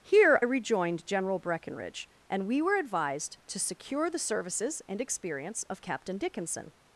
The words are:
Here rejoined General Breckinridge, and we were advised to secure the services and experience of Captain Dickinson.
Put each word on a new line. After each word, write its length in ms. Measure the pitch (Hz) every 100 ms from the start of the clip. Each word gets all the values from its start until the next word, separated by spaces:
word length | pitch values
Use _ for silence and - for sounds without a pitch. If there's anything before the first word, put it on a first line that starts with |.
Here 380 | - 403 370 269
rejoined 680 | 240 262 214 214 170 170 -
General 320 | 196 190 190
Breckinridge, 720 | 180 165 - 131 92 - - _ _
and 160 | 190
we 160 | 190 269
were 160 | 339 403
advised 600 | 285 180 147 139 - - -
to 120 | 196
secure 500 | - - - 277 339
the 100 | 339
services 640 | - 208 180 - 233 320 -
and 120 | 196
experience 640 | 269 - 180 143 160 220 -
of 120 | 190
Captain 360 | - 139 - 196
Dickinson. 560 | 359 - 165 - 110 _ _